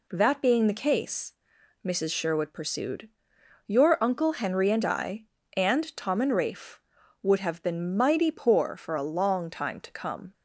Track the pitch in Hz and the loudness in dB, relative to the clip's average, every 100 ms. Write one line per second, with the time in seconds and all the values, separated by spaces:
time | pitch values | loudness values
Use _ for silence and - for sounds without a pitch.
0 | _ 175 220 285 254 233 220 208 285 226 | _ 0 2 4 2 4 2 2 0 0
1 | - - - _ _ _ _ _ 180 175 | -2 -10 -12 _ _ _ _ _ -6 -4
2 | 160 - 160 156 151 - 151 - 113 120 | -4 -4 -2 -2 -2 -6 -8 -6 -6 -6
3 | 220 _ _ _ _ _ - 214 311 - | -12 _ _ _ _ _ 0 4 6 4
4 | 240 240 320 311 202 185 196 220 - 69 | 2 2 0 0 -2 0 2 2 0 -2
5 | - 214 _ _ _ - 190 269 320 - | -4 -8 _ _ _ -2 0 0 -2 -6
6 | - 190 277 208 131 - - - _ _ | -2 0 0 0 -2 -6 -18 -20 _ _
7 | _ _ 190 190 190 170 180 170 175 196 | _ _ 0 2 0 -4 -4 -4 -2 2
8 | 262 320 330 - - 196 139 - - 156 | 2 4 0 2 4 4 2 -6 -6 -4
9 | 147 165 196 185 170 - 139 - - - | -2 0 0 0 -4 -6 -6 -6 -14 -10
10 | 175 95 185 _ | -8 -8 -12 _